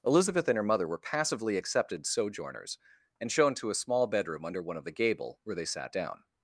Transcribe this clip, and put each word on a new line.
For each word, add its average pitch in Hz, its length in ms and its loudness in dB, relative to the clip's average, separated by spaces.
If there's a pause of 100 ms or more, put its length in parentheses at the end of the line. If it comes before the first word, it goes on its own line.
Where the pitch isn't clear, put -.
Elizabeth 175 420 4
and 120 100 4
her 107 60 2
mother 104 240 2
were 82 100 -2
passively 113 600 0
accepted 90 480 -2
sojourners, 80 720 -4 (420)
and 117 120 -6
shown 143 240 6
to 117 140 -4
a 98 60 0
small 123 320 2
bedroom 82 360 -2
under 90 180 -4
one 82 160 -6
of 73 60 -8
the 73 80 -10
gable, 107 520 0
where 104 120 -6
they 82 100 -4
sat 71 280 -6
down. 87 320 -4 (200)